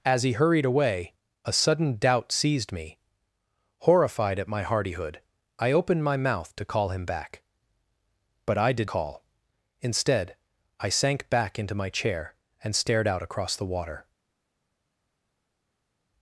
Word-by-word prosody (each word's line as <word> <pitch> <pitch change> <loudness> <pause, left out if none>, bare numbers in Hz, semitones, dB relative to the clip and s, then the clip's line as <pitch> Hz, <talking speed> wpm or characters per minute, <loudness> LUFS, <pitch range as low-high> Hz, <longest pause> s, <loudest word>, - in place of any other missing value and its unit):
As 130 -2 +3
he 130 - +3
hurried 155 +1 +4
away, 125 -10 +1 0.3
a - - -4
sudden 155 -5 +3
doubt 120 0 +2
seized 145 -8 +1
me; 80 -4 -10 0.8
horrified 110 - +4
at 100 - -4
my 105 -1 -4
hardihood, 95 -4 -3 0.4
I 120 +2 +2
opened 170 +1 +3
my 145 -1 +1
mouth 130 -2 -2
to 105 - -8
call 105 -2 -1
him 95 -1 -6
back. - - -8 1.0
But - - 0
I 130 - +4
did 115 -5 -3
call: 90 - -5 0.6
instead, 120 -4 0 0.4
I - - -3
sank 140 -1 +1
back 115 -5 0
into 105 -1 -5
my 95 -2 -4
chair - - -3 0.3
and 105 -1 -5
stared 110 0 +3
out 90 -4 -2
across - - -4
the 100 - -6
water. 90 -5 -7
115 Hz, 140 wpm, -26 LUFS, 100-135 Hz, 1.0 s, hurried